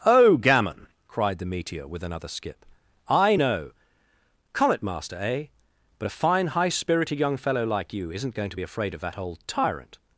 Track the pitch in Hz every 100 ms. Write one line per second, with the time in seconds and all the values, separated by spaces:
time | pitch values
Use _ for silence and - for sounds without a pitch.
0 | 214 254 233 151 - 131 98 - - _
1 | _ - 101 92 90 90 82 80 69 85
2 | 85 85 85 - 82 - - _ _ _
3 | - 147 202 196 135 95 71 _ _ _
4 | _ _ _ _ _ - 269 180 98 85
5 | - 90 104 131 156 _ _ _ _ _
6 | 98 - 160 185 175 170 180 - - 165
7 | 165 143 143 139 139 131 113 104 87 104
8 | 87 92 131 107 101 90 90 - 101 82
9 | 90 101 92 82 - - 170 76 62 -
10 | _